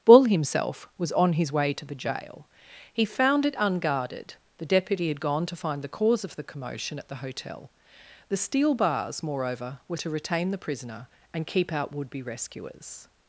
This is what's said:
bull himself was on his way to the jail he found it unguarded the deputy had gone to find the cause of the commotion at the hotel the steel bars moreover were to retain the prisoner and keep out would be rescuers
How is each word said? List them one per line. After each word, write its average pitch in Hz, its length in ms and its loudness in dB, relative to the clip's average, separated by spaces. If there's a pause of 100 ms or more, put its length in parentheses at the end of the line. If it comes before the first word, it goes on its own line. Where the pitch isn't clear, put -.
bull 254 200 12
himself 156 600 0 (100)
was 175 160 -4
on 180 200 4
his 151 180 0
way 143 220 0
to 143 120 -10
the 139 100 -10
jail - 520 -8 (460)
he 226 120 2
found 277 400 2
it 285 120 0
unguarded 160 760 -2 (240)
the 160 80 -8
deputy 185 400 2
had 147 120 -2
gone 151 280 0
to 175 80 -10
find 147 260 -4
the 139 60 -8
cause 220 360 0
of 180 120 -10
the 143 80 -8
commotion 127 560 -10
at - 100 -16
the 139 60 -8
hotel - 560 -10 (580)
the 196 80 0
steel 285 380 2
bars 143 480 -2
moreover 127 640 -4
were 170 100 -6
to - 120 -6
retain 170 420 -2
the 190 60 -6
prisoner 127 520 -10 (240)
and 160 120 -4
keep 175 260 -2
out 147 220 -4
would 143 160 -6
be 135 120 -8
rescuers - 880 -12 (180)